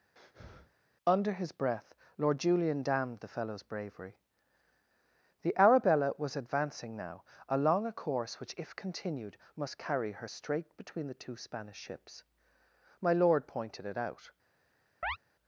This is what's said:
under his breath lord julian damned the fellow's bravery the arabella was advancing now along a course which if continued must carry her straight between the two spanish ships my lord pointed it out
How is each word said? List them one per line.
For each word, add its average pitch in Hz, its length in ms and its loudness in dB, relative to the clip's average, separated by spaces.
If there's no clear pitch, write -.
under 196 260 4
his 180 220 -6
breath 120 420 -2
lord 147 220 2
julian 165 440 2
damned 131 360 0
the - 80 -12
fellow's 110 360 -6
bravery 101 540 -10
the 160 140 0
arabella 185 600 6
was 147 180 -4
advancing 135 640 -4
now 90 260 -10
along 151 380 2
a 226 80 -6
course 123 460 -4
which - 180 -10
if - 180 -10
continued 147 600 -8
must 147 220 -6
carry 120 360 -2
her 110 140 -10
straight - 520 -6
between 165 300 -8
the 131 140 -10
two 123 140 -10
spanish 107 420 -10
ships - 460 -14
my 175 120 4
lord 170 340 6
pointed 110 400 -8
it 101 100 -4
out 113 360 -6